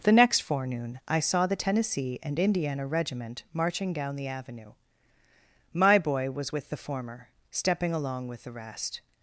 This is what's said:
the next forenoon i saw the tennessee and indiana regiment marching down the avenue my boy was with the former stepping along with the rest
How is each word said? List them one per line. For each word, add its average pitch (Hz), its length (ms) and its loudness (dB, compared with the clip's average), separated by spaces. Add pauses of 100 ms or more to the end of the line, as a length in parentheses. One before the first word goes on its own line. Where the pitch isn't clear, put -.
the 208 80 6
next 240 300 8
forenoon 127 680 -4
i 160 120 2
saw 180 260 2
the 185 100 0
tennessee 185 680 -2
and 143 160 -2
indiana 151 480 0
regiment 123 560 -2 (100)
marching 170 400 -2
down 143 220 -4
the 139 120 -6
avenue 123 440 -10 (1000)
my 196 260 8
boy 135 320 0
was 139 240 -4
with 151 160 -4
the - 80 -4
former 120 520 -8 (220)
stepping 175 420 0
along 131 360 -2
with 120 160 -10
the 120 80 -10
rest 113 480 -10 (220)